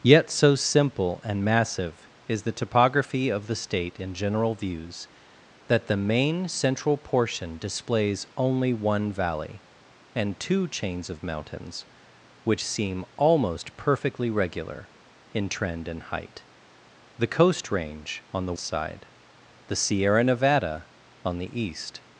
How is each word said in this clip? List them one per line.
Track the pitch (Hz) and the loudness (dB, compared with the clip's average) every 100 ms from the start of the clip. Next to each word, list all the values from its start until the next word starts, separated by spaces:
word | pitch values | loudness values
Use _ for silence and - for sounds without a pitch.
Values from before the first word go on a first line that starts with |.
Yet | 123 151 - | 10 8 8
so | - 147 | 4 6
simple | 139 - 147 143 - 90 87 | 6 4 4 2 0 -2 -2
and | 110 101 | -4 0
massive | 101 113 110 - 87 - - - - | 4 4 2 -2 -6 -8 -20 -18 -6
is | 110 | -4
the | 113 | -4
topography | - 104 120 127 139 131 135 131 | -6 0 4 4 4 -2 -2 0
of | 104 | -2
the | 107 | -2
State | 110 - 95 87 - | -6 -2 -2 -2 -6
in | 95 | -10
general | 87 101 107 113 | -4 -2 0 0
views, | 107 95 82 82 - - - - - - - - | -2 -6 -6 -10 -14 -18 -20 -20 -20 -20 -20 2
that | 117 - | 2 2
the | 101 | 0
main | 101 117 143 170 180 | 2 2 2 -2 -4
central | - 135 131 151 143 | -2 0 0 0 -2
portion | - 127 117 - 85 80 | 0 0 0 -2 -8 -8
displays | 101 - - 117 104 101 - | -8 -8 0 2 2 -2 -6
only | - 131 131 127 | -2 0 2 0
one | 117 104 104 104 | 0 0 0 -2
valley, | 98 90 78 78 104 - - - - - | -2 -2 -2 -6 -12 -20 -20 -20 -20 -8
and | - 101 95 | -4 -4 -4
two | - 190 180 | -2 -2 -2
chains | - 98 90 87 | -4 -6 -6 -8
of | 80 | -8
mountains | 90 78 76 - - - - - - - - - | -6 -6 -8 -12 -12 -14 -16 -20 -20 -20 -20 -6
which | - 107 | 0 0
seem | - - 101 92 90 | -2 -4 -2 -4 -8
almost | - 147 165 104 82 - - | 0 2 4 2 -2 -10 -6
perfectly | - 135 139 - 120 | -2 0 -2 -2 -2
regular | 107 90 - 80 - 101 - - - - | 0 0 -2 -8 -12 -16 -20 -20 -20 -6
in | 113 98 | -4 -4
trend | - 95 82 82 | -2 -4 -4 -6
and | 82 | -10
height: | - 82 85 - - - - - - - - - | -8 -8 -8 -18 -20 -20 -20 -20 -20 -20 -20 -4
the | 117 | -2
Coast | - 180 - - | 4 4 4 -2
Range | 98 80 76 76 - - | -4 -4 -8 -12 -12 -6
on | 95 92 | -4 -4
the | 85 | -4
side, | - 78 80 87 - - - - - - - | -4 -4 -4 -10 -20 -20 -20 -20 -20 -20 -6
the | 101 | -4
Sierra | - 98 98 107 | 0 2 4 4
Nevada | 123 120 135 143 80 78 - - - - | 4 4 4 2 0 -6 -12 -20 -20 -6
on | 92 87 | -4 -4
the | 92 120 | -6 -4
east. | 107 - - - - | -4 -6 -14 -16 -20